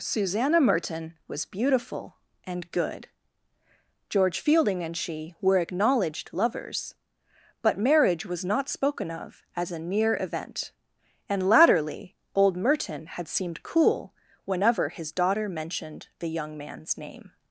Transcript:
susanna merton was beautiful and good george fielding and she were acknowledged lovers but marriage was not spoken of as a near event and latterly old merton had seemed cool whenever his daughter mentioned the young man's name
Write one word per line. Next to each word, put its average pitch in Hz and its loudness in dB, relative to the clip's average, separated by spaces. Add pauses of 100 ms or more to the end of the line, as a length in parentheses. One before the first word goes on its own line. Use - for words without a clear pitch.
susanna 226 0
merton 165 0 (140)
was - -6
beautiful 240 -2 (260)
and 180 -6
good - -4 (1000)
george 185 2
fielding 226 4
and 170 -6
she 160 -6
were 190 4
acknowledged 185 0
lovers - -4 (680)
but 208 2
marriage 226 4
was 175 -6
not 220 -2
spoken 247 -2
of - -12 (120)
as 175 -4
a 170 -6
near 202 0
event - -6 (580)
and 190 0
latterly 190 4 (180)
old 196 4
merton 185 -2
had 175 -10
seemed 175 -6
cool 208 2 (320)
whenever 190 2
his - -10
daughter 202 0
mentioned 160 -8 (100)
the 170 -4
young 156 -4
man's 147 -8
name - -14 (180)